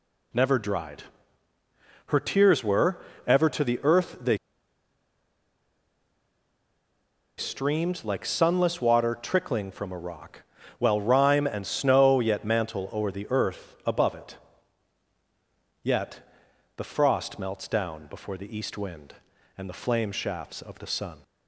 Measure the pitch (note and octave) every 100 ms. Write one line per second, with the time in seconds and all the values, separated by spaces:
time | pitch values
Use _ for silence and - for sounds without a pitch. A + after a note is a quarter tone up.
0 | _ _ _ A#2 B2+ C3 G#2+ F#2 D#2 D2
1 | - _ _ _ _ _ _ _ _ -
2 | - C#3+ - F#3+ G3+ E3 G#2+ G2+ D#3+ F3+
3 | - - - C3+ D#3 - C3 B2 C#3+ F3+
4 | F3 - B2 G#2+ _ _ _ _ _ _
5 | _ _ _ _ _ _ _ _ _ _
6 | _ _ _ _ _ _ _ _ _ _
7 | _ _ _ - - - C#3 D#3 E3+ F3+
8 | G#2+ G2 - - E3 F3+ F3+ - A#2 A#2
9 | A#2 A#2 - F3+ - A#2 G2 - F#2+ F2+
10 | F2 D#2+ D#2+ - _ _ - - A#2+ G#2+
11 | G#2 C3 C#3 C#3+ D3 G#2+ G2 - C3+ C3
12 | C3+ C3+ A2+ G#2 G#2+ A2+ A2 G#2 F#2+ A2
13 | G#2 F#2+ G2+ C3+ G#2 F2+ - - - A2
14 | A#2 E2+ - - _ _ _ _ _ _
15 | _ _ _ _ _ _ _ _ B2 A#2
16 | G2+ - _ _ _ _ _ - - -
17 | C#3+ G2 - - F#2+ G2 - G#2+ F#2 D#2
18 | D2+ - - F#2 G2+ G#2+ - - G2 D#2+
19 | C#2+ - _ _ _ - F#2+ - - A#2
20 | G#2+ G2 G#2+ F2 D#2 - G#2+ F#2+ G2+ -
21 | F#2+ D#2 _ _